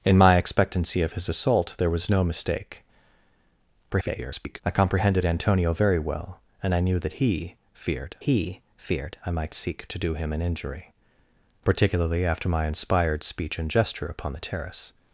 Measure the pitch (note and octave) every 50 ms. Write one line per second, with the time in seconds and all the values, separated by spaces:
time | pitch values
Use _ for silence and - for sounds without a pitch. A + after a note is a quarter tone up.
0 | _ G2 F#2+ F#2+ F#2+ F#2 F2+ F2 - - - - G2 - - F#2 E2+ - - F2+
1 | E2 D#2+ - F2 F2 - E2 - - C3+ A#2+ G2+ E2+ - - - F2+ E2+ E2 E2+
2 | - - G#2 F#2+ F#2 E2+ D#2+ - - - E2 - - _ - - _ _ _ _
3 | _ _ _ _ _ _ _ _ _ _ _ _ _ _ _ _ _ _ - F#2+
4 | - - G#2 - - B1+ - - - - _ - _ G2+ - - G2 F#2 - F2+
5 | E2 G2+ F#2 F#2 F2 E2+ E2+ E2+ - G#2+ G2 F#2 F2 E2 E2 - G#2 G2+ F#2 E2
6 | D2+ D#2 D2+ - - - F2+ _ _ _ _ _ - F#2+ F2+ F2 F2+ F#2 F#2 F2
7 | - - - - C3+ A#2+ F#2+ D#2 F2 F2 - _ _ _ _ - - - D#2 B1+
8 | - F#2 - _ - D3 C3+ G#2 F2 F2+ F#2 - _ _ _ _ - - F#2 C#2
9 | C#2 D2 - _ - F2+ E2+ E2 D#2 D2+ - - - F2 D#2+ - - _ - F2+
10 | F2 E2+ D#2+ D#2 E2 D#2 D#2 D#2 E2 F2 E2 - - C#2 C2+ F2 - _ _ _
11 | _ _ _ _ _ _ _ _ _ _ _ _ _ G2 F#2+ - G#2+ F#2+ - F2
12 | E2+ E2 E2+ E2+ F#2 F2 D#2+ - - F#2 E2+ D#2+ D#2 D#2 D2+ - - - G2 F2+
13 | E2+ D#2+ D#2 D#2 - - - - D#2+ D#2 - - D#2+ D#2 - A2+ G#2+ - - -
14 | D3 - - - - D2+ C#2 D#2 - - - E2+ - - - - - - _ _
15 | _ _